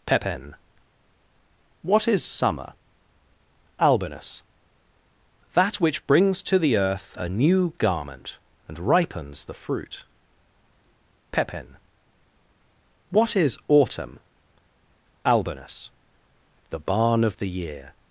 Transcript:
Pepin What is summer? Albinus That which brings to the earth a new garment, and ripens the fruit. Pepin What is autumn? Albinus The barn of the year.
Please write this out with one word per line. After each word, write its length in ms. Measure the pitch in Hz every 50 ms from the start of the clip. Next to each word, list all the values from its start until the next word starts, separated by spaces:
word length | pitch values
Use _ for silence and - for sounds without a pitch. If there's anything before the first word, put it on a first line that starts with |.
| _
Pepin 500 | - 139 - - 101 87 65 65 73 - _ _ _ _ _ _ _ _ _ _ _ _ _ _ _ _ _ _ _ _ _ _ _ _ _ -
What 240 | 165 202 220 -
is 160 | 233 226 170 -
summer? 480 | - - - 131 110 82 69 64 - - _ _ _ _ _ _ _ _ _ _ _ _ _ _ _ _ _ _ _ _ -
Albinus 640 | 170 147 131 107 92 80 73 67 - - - - _ _ _ _ _ _ _ _ _ _ _ _ _ _ _ _ _ _ _ _ _ _ -
That 260 | 175 185 202 - -
which 260 | 180 156 143 - _
brings 340 | - 139 170 196 196 185 - -
to 140 | - 190
the 180 | 185 160 147 117
earth 400 | 101 98 95 95 95 - - - -
a 100 | 90
new 460 | 87 92 107 131 165 185 190 180 165 -
garment, 600 | _ 113 101 87 80 71 71 67 65 62 - - _ _ _ _ _ _
and 120 | - 80 80
ripens 680 | 87 104 151 185 175 - - 87 73 71 73 - -
the 80 | - -
fruit. 520 | - - - 143 101 - - - - - _ _ _ _ _ _ _ _ _ _ _ _ _ _ _ _ _ _ _ _ _ _ _ _ _
Pepin 460 | - - 143 - - 80 62 60 - - _ _ _ _ _ _ _ _ _ _ _ _ _ _ _ _ _ _ _ _ _ _ _ _ _ _
What 260 | 175 202 226 226 -
is 220 | 202 170 131 - - _
autumn? 520 | - 147 147 127 - - - 69 60 67 - _ _ _ _ _ _ _ _ _ _ _ _ _ _ _ _ _ _ _ _ _
Albinus 640 | 131 123 110 90 87 76 67 67 - - - - - _ _ _ _ _ _ _ _ _ _ _ _ _ _ _ _
The 100 | - 78
barn 440 | - - 95 107 113 117 117 113 113
of 160 | 110 98 _
the 100 | 104 95
year. 440 | 87 92 87 80 73 69 65 67 - _ _ _